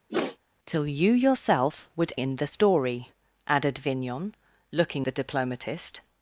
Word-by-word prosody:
"Till 155 Hz, -3 st, -1 dB
you 155 Hz, +9 st, +3 dB
yourself 240 Hz, -, +3 dB
would 170 Hz, -1 st, 0 dB
in 130 Hz, +1 st, -2 dB
the 150 Hz, -, -1 dB
story," 130 Hz, -, +2 dB, 0.3 s
added 140 Hz, -2 st, +2 dB
Vignon, 135 Hz, -, -4 dB, 0.4 s
looking 150 Hz, -4 st, 0 dB
the 130 Hz, -, -1 dB
diplomatist. 130 Hz, -2 st, -3 dB
145 Hz, 115 wpm, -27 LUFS, 130-170 Hz, 0.4 s, you